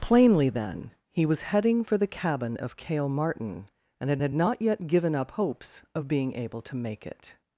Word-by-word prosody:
Plainly 230 - +7
then, 110 -8 -6 0.2
he 165 - +1
was 155 -1 +1
heading 230 +3 +3
for 215 - +2
the 205 0 +2
cabin 140 -12 -3
of 125 - -8
Cale 150 -4 -3
Martin, 115 - -3 0.3
and 130 - -4
had 145 -1 +1
had 145 -1 0
not 175 +9 +2
yet 215 -6 0
given 170 -2 +3
up 130 -1 -3
hopes 205 -3 -4
of 155 -3 -4
being 135 -3 0
able 115 -1 -7
to 130 - -10
make 115 -3 -6
it. - - -14
145 Hz, 200 wpm, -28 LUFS, 125-180 Hz, 0.3 s, Plainly